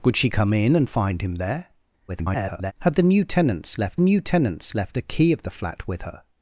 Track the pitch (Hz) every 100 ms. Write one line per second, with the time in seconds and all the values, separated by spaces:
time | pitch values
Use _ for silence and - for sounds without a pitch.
0 | 123 - 120 - 101 107 113 165 131 120
1 | 98 90 95 87 92 143 - _ _ _
2 | - 90 82 95 98 - 95 - 180 156
3 | 175 202 190 - 156 85 - - 98 -
4 | 185 202 - 175 123 78 - 107 95 127
5 | - - 165 151 - - 87 - - 90
6 | - - _ _